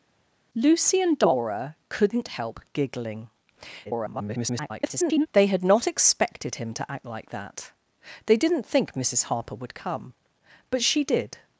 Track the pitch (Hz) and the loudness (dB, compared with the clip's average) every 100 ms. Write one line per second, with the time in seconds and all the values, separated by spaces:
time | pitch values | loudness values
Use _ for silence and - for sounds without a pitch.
0 | _ _ _ _ _ 226 285 339 - 370 | _ _ _ _ _ 2 4 6 4 4
1 | 359 294 185 131 113 104 135 156 _ - | 4 4 4 4 0 -4 -6 -12 _ 0
2 | 202 240 - - 113 - _ - 135 123 | 2 2 -4 -6 -6 -8 _ -2 -2 -2
3 | 113 110 110 _ _ _ - - - 117 | -6 -8 -12 _ _ _ -18 -16 -4 -4
4 | 107 101 104 110 117 120 - 107 - - | -2 -4 -4 -4 -2 -4 -4 -6 -4 -2
5 | 339 311 311 202 202 190 185 220 339 - | 0 0 2 4 4 2 4 4 2 2
6 | - - 214 - 135 - 113 110 - 139 | 2 2 -2 -4 -8 -6 -8 -6 -8 -10
7 | 127 110 - 110 101 - - _ _ _ | -10 -12 -10 -12 -10 -14 -18 _ _ _
8 | - - - 226 320 339 - 285 196 135 | -20 -12 2 4 4 0 0 0 0 -2
9 | 127 127 - 120 - 120 123 - 190 147 | -2 -2 -2 -4 -4 -12 -12 -10 -8 -8
10 | 123 - _ _ _ - _ 254 240 302 | -10 -20 _ _ _ -20 _ 0 2 2
11 | 285 196 107 - _ | 2 0 0 -12 _